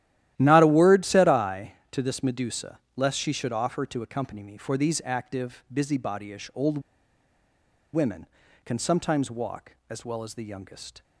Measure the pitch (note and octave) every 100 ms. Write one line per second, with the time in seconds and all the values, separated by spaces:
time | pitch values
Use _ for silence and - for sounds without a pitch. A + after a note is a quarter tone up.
0 | _ _ _ - C3+ D#3+ D#3+ D3+ F3+ G3
1 | - F#3+ F3 C3 G2 F#2+ G#2+ _ _ -
2 | C3 - C3 C3 A#2+ - - - _ -
3 | C#3 - - C#3 B2+ A2 A#2+ - C3+ B2
4 | A2 C#3+ B2+ G#2 G2+ G#2 - C3+ D3+ D#3
5 | B2+ B2+ - C3 B2 - _ B2 C#3+ C#3
6 | A2+ G2+ G#2 G#2 - - D3 D3 - _
7 | _ _ _ _ _ _ _ _ _ D#3
8 | C3+ E2 - _ _ _ - A#2 - E3+
9 | - D3 C3 A#2 A2+ F#2 - _ _ A2+
10 | A#2+ A2+ A2 - G#2+ G2 F#2+ - - -
11 | _ _